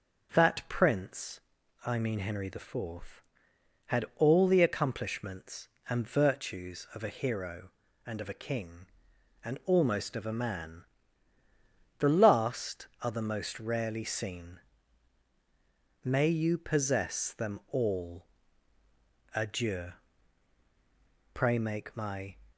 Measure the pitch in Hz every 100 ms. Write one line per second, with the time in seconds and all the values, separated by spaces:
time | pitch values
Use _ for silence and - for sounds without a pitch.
0 | _ _ _ - 165 - - - 170 101
1 | 95 - - - _ _ _ _ - 117
2 | 113 110 95 104 95 92 - 127 90 87
3 | - - _ _ _ _ _ _ - 123
4 | - - 151 170 185 185 170 - 131 -
5 | 107 - 104 92 - - - _ - 120
6 | 113 143 147 127 - 92 90 87 - 110
7 | 107 - 135 107 90 85 92 _ _ _
8 | - 107 101 - - 131 87 85 92 -
9 | _ _ _ _ 113 135 - 180 135 104
10 | - 117 104 113 120 92 80 82 - _
11 | _ _ _ _ _ _ _ _ _ _
12 | 143 165 214 127 113 - - - - _
13 | 120 113 110 107 - - 113 117 113 110
14 | 107 - 104 87 85 90 _ _ _ _
15 | _ _ _ _ _ _ _ _ _ _
16 | 127 135 156 165 160 170 - 147 135 123
17 | 87 - - - 110 101 _ 131 113 92
18 | 85 85 - _ _ _ _ _ _ _
19 | _ _ _ - 110 - 117 92 87 -
20 | _ _ _ _ _ _ _ _ _ _
21 | _ _ _ - 123 120 110 107 - -
22 | 104 98 98 - -